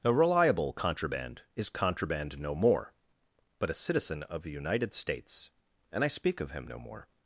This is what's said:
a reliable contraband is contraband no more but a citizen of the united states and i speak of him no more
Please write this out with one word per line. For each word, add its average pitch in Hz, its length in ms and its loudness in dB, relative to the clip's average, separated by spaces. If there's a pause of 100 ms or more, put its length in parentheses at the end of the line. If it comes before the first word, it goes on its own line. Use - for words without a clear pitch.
a 120 80 6
reliable 147 600 4
contraband 67 680 -2 (120)
is 107 140 -4
contraband 76 720 -2
no 73 160 -4
more 87 360 4 (680)
but 90 100 0
a 80 60 -2
citizen 82 480 -2
of 82 180 -8
the 85 80 -10
united 80 460 -2
states - 560 -4 (400)
and 104 120 -2
i 147 40 2
speak - 340 -2
of 69 80 -4
him 117 180 -10
no 120 120 -10
more 113 280 -14 (180)